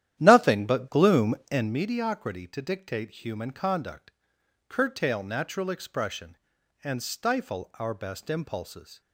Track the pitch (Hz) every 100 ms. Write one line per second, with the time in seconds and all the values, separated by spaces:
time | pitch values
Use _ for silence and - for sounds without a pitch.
0 | _ _ 165 233 - 104 104 131 127 139
1 | 196 160 107 127 _ 139 110 123 208 240
2 | 226 208 120 90 90 - 139 190 - 113
3 | 110 - 120 110 117 - 190 185 98 76
4 | _ _ _ _ _ _ _ - 262 262
5 | 147 107 98 117 160 - 185 180 - 139
6 | 104 - 82 82 _ _ _ _ 147 127
7 | - - 233 254 - 95 - - 113 107
8 | 98 92 - 156 156 95 82 87 76 -
9 | _